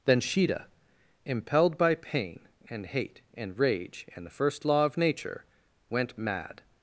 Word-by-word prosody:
Then 130 -2 +7
Sheeta, 180 +7 +1 0.6
impelled 150 +8 +3
by 165 -2 +5
pain 145 - -5 0.2
and - - -8
hate - - -5
and 100 -5 -9
rage 130 -10 0
and 90 - -12
the 85 - -15
first 145 +6 -1
law 150 0 +5
of 150 - -2
Nature, 165 -4 0 0.4
went 125 +1 -2
mad. 105 -5 -5
135 Hz, 150 wpm, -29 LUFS, 110-155 Hz, 0.6 s, Then